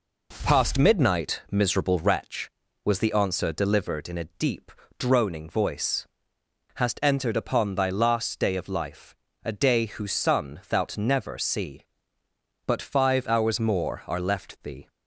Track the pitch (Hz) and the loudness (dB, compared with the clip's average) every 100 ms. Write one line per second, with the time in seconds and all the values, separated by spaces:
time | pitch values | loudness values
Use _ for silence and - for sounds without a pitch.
0 | _ _ _ - - 143 117 135 160 220 | _ _ _ -6 2 2 2 4 4 6
1 | 113 90 78 - - 101 98 98 85 90 | 2 2 -4 -8 -2 0 2 2 2 2
2 | 90 85 - - - _ _ _ - 98 | 2 0 -4 -12 -12 _ _ _ -2 2
3 | 110 104 98 - 87 80 101 104 87 78 | 2 2 0 0 -2 0 2 2 0 -6
4 | 82 87 82 _ 151 98 - - - _ | -4 -6 -8 _ -2 -2 -12 -20 -20 _
5 | 123 127 104 82 78 110 98 71 - - | 2 2 2 -4 -4 -2 -2 -2 -6 -6
6 | - _ _ _ _ _ _ - 120 - | -8 _ _ _ _ _ _ -4 -4 0
7 | 147 139 123 110 - 127 104 92 95 98 | 0 0 0 -2 0 0 2 0 0 2
8 | 117 117 - - 107 92 92 92 73 76 | 2 0 -4 -2 -2 -2 -2 -4 -4 -10
9 | - _ _ _ - 107 135 120 113 - | -20 _ _ _ -8 0 2 2 0 -6
10 | 104 - - 131 71 80 - 104 - - | -6 -2 0 0 -2 -12 -2 -2 -2 -2
11 | 110 135 - 64 - 113 85 67 _ _ | 0 0 -2 -8 -4 -4 -6 -10 _ _
12 | _ _ _ _ _ _ - 117 - 139 | _ _ _ _ _ _ -4 -4 0 2
13 | 131 131 120 117 113 110 113 95 76 58 | 2 2 2 2 2 0 0 2 0 -4
14 | - 90 90 98 - - - 67 - _ | -4 -2 0 -2 -4 -12 -10 -10 -16 _